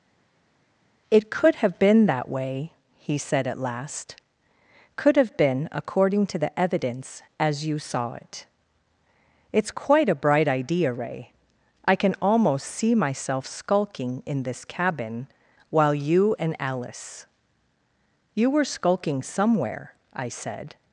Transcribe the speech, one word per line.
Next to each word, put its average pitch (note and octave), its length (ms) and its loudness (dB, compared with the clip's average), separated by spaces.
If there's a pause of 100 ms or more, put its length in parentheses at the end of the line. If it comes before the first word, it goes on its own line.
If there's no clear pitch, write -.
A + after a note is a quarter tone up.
(1120)
"It G#3+ 180 6
could - 280 4
have F#3+ 220 0
been G#3+ 280 8
that C3 220 0
way," C3 440 -6 (240)
he D3 220 -2
said C3+ 280 0
at B2 120 -4
last. B2+ 560 -8 (840)
"Could D4 200 4
have B3+ 200 2
been C#3 340 2
according F#3+ 560 2
to F3+ 120 -6
the - 200 -2
evidence C3 640 -4 (180)
as D3+ 280 -2
you D3+ 100 -2
saw B2 360 -6
it. - 340 -16 (1040)
It's G#3+ 180 0
quite D4 380 2
a E3+ 60 2
bright D3 320 2
idea, C3+ 460 0
Ray. B2 380 -10 (540)
I F#3+ 100 4
can F#3+ 260 2
almost F#3+ 460 2
see A3+ 280 0
myself C#3 520 -2
skulking C3+ 800 -2
in C#3 180 -4
this B2 200 -8
cabin, C3+ 640 -4 (420)
while D3+ 240 4
you E3+ 460 2
and D#3+ 180 -2
Alice" - 680 -10 (1080)
"You A#3 160 2
were C#4+ 160 2
skulking E3+ 560 -2
somewhere," F#3 760 -2 (180)
I B2 160 -6
said. A#2 460 -10 (180)